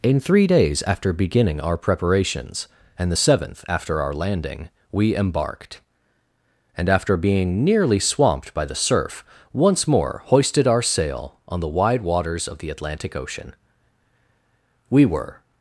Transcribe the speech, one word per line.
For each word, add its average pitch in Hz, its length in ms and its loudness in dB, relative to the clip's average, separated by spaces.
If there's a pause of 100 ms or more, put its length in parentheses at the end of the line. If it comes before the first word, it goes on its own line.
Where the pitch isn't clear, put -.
In 135 160 4
three 196 280 4
days 101 360 4
after 98 300 0
beginning 87 460 2
our 82 180 -2
preparations, 92 880 -2 (300)
and 90 140 -2
the 85 60 0
seventh - 520 0
after 85 340 -4
our 71 120 -2
landing, 78 560 -6 (240)
we 104 240 2
embarked, 87 640 -4 (960)
and 87 100 -2
after 95 300 2
being 95 480 0
nearly 175 340 2
swamped 92 540 0
by 76 140 -4
the 73 80 -10
surf, - 500 -2 (300)
once 175 320 2
more 98 400 0
hoisted 135 400 2
our 120 160 2
sail 69 560 -4 (100)
on 87 120 -4
the 80 80 -4
wide 104 340 0
waters 85 440 -2
of - 120 -12
the 80 100 -10
Atlantic 76 480 -8
Ocean. - 380 -10 (1400)
We 135 160 8
were 78 340 -4 (200)